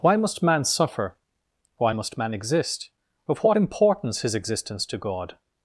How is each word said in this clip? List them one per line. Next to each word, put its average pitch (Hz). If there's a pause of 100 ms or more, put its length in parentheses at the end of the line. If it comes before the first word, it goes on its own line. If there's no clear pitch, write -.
Why 185
must 214
man 160
suffer? - (640)
Why 110
must 107
man 113
exist? 113 (380)
Of 147
what 214
importance 196
his 113
existence 104
to -
God? 92 (280)